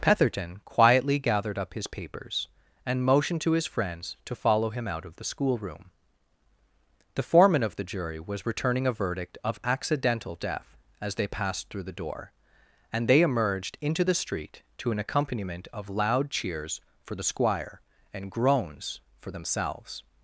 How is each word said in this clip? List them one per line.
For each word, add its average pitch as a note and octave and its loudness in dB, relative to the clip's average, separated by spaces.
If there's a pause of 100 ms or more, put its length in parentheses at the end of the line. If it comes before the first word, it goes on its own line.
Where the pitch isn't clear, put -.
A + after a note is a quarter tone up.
Petherton G2+ 2
quietly B2+ 6
gathered G#2 0
up - -6
his G#2+ -4
papers - -8 (400)
and B2+ 0
motioned D3 4
to E3 2
his D#3+ 0
friends E2+ -4
to - -6
follow A2 2
him A2+ -6
out E2 -4
of E2+ -14
the - -14
schoolroom. A2 -2 (1200)
The C3+ -2
foreman E3+ 6
of A2 -2
the G2+ -4
jury E2 -6
was G2 -6
returning B2+ 0
a C3 2
verdict F2+ -4
of A2 -4
accidental B2 -2
death - -6 (240)
as G#2 -6
they G2+ 0
passed - -4
through G2 -6
the F2+ -8
door, - -8 (600)
and A#2 0
they C3+ 8
emerged A2 0
into D#3 0
the E3+ 4
street - -6 (160)
to A#2+ -2
an G#2+ 0
accompaniment G#2 -2
of G2+ -8
loud A2+ 2
cheers D#2+ -6 (240)
for G#2 -8
the F2+ -6
Squire G2+ 0 (320)
and G2 -8
groans A2+ 0 (180)
for F#2+ -8
themselves. E2+ -6 (200)